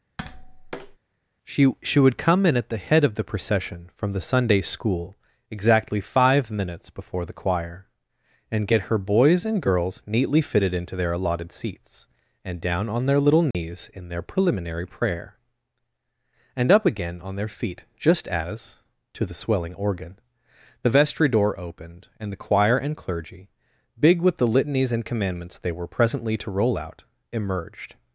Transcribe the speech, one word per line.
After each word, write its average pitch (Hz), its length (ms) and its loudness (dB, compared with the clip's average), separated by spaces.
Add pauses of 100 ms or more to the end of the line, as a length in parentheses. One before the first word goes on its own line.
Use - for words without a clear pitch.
(1400)
She 135 280 4 (100)
she - 160 0
would 131 200 4
come 185 280 2
in 135 100 4
at 120 120 -2
the 113 80 -6
head 156 280 2
of 107 100 0
the 104 100 -2
procession 92 720 -4
from 101 180 -4
the 95 80 -2
Sunday 113 400 2
School 90 540 -4 (360)
exactly 107 500 2
five 131 500 2
minutes 92 400 -6
before - 340 -6
the 87 80 -10
choir, 87 560 -4 (640)
and 107 160 0
get 110 160 2
her 110 160 -2
boys 127 460 2
and 220 180 -2
girls 90 440 -2
neatly 120 340 0
fitted 98 320 0
into 87 220 -4
their 87 180 -2
allotted 85 380 -4
seats, - 560 -12 (380)
and 87 160 -6
down 90 280 -2
on 120 180 -2
their 139 120 2
little 147 240 4
knees 87 500 -4
in 90 140 -12
their 87 160 -6
preliminary 90 640 -2
prayer, - 520 -6 (1160)
and 127 160 0
up 208 160 6
again 87 340 -2
on 95 140 -10
their 104 140 -4
feet - 360 -6 (120)
just - 320 2
as, 87 500 -6 (340)
to - 120 -2
the 90 100 -6
swelling 90 400 -2
organ, 92 420 -4 (680)
the 120 80 4
vestry 147 360 2
door 104 320 2
opened, 87 480 -14 (140)
and 104 100 -4
the 98 60 -8
choir 107 420 2
and 147 180 -4
clergy, 90 540 -8 (480)
big 165 220 6
with 175 160 2
the 120 100 2
litanies 131 460 2
and 113 120 -2
commandments 92 540 -4
they 87 140 -4
were 87 140 -6
presently 113 500 0
to - 140 -6
roll 101 280 0
out, 80 240 -10 (300)
emerged. 98 640 -6 (180)